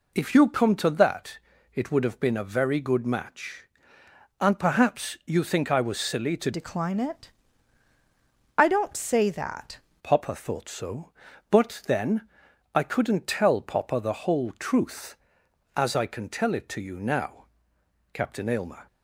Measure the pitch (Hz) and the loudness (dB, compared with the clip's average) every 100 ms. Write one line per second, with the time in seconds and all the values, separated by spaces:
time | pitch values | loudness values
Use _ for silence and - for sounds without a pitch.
0 | _ - 151 269 294 - 226 202 165 156 | _ -6 4 6 6 6 2 4 0 4
1 | 160 - - - _ _ _ - 127 143 | 2 2 -12 -20 _ _ _ -6 0 0
2 | 123 - 131 113 101 113 131 147 131 127 | 0 0 -2 -2 -2 -2 0 0 0 0
3 | 120 120 - - - - - _ _ - | 0 -4 -6 -14 -16 -16 -20 _ _ -20
4 | - - _ _ 190 196 180 151 240 - | -20 -20 _ _ 2 2 2 4 2 2
5 | - - - 165 160 175 143 139 117 101 | -12 -12 -2 0 2 0 2 2 0 -4
6 | - 117 123 165 139 156 - 175 170 196 | -4 -2 -2 -2 -4 -6 -8 -6 -4 -2
7 | 269 330 - _ _ _ _ _ _ _ | -4 -6 -18 _ _ _ _ _ _ _
8 | _ _ _ _ _ - 311 392 403 - | _ _ _ _ _ 2 4 4 -2 -8
9 | - 233 208 - - - - - _ _ | -2 0 0 -2 -10 -12 -16 -20 _ _
10 | - 143 - 104 - 98 - - 90 117 | 0 0 0 -8 -8 -8 -10 -10 -8 -8
11 | 170 _ - - _ 214 233 - - 110 | -12 _ -20 -20 _ 4 4 -6 -2 -2
12 | 120 220 - _ _ _ _ 156 151 - | 0 -2 -4 _ _ _ _ -2 0 -2
13 | 233 175 - - 208 113 - - - 127 | 0 0 -2 2 2 2 -2 -6 -2 -4
14 | 110 104 - 156 117 - - 247 - - | -2 -4 0 0 -2 -6 0 0 0 -8
15 | - - _ _ _ _ _ - 135 131 | -18 -20 _ _ _ _ _ -2 0 0
16 | 113 - 104 - 226 135 - - 95 92 | -2 -6 -10 -4 -2 -2 -6 -10 -8 -6
17 | 104 143 80 - _ _ _ _ _ _ | -2 -2 -4 -12 _ _ _ _ _ _
18 | _ - - - 104 120 85 - - _ | _ -6 -6 -4 -4 -4 -4 -14 -20 _